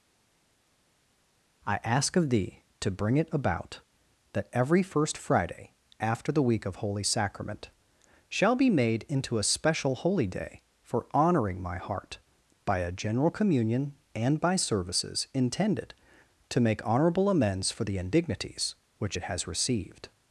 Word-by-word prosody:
"I - - -1
ask 135 +9 +2
of 165 -5 +4
thee 110 -8 -1 0.2
to 105 - -1
bring 105 +9 +1
it 160 - +1
about 150 -5 -2 0.5
that - - -4
every 160 +10 +4
first 155 -4 -1
Friday - - -1 0.3
after 115 +7 -1
the 150 - +3
week 115 -4 +1
of 95 -3 -6
holy 105 -2 -4
Sacrament - - -1 0.6
shall 240 - +4
be 260 -1 +5
made 115 - +2
into 135 -4 -2
a 105 - 0
special 140 0 +2
holy 170 - +1
day 90 - -9 0.2
for - - -3
honoring 145 - +3
my 90 -1 -6
Heart 95 - -8 0.5
by 90 - +1
a 90 0 -3
general 115 - +1
communion 140 - +1 0.2
and 130 +8 +1
by 170 +4 +2
services 95 - 0
intended 140 - 0 0.6
to - - +2
make 110 -2 +2
honorable 170 - +4
amends 100 - +2
for - - -5
the 100 -3 -4
indignities 95 - -1 0.2
which - - -3
it - - -4
has - - -4
received. - - -2
125 Hz, 145 wpm, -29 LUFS, 105-160 Hz, 0.6 s, be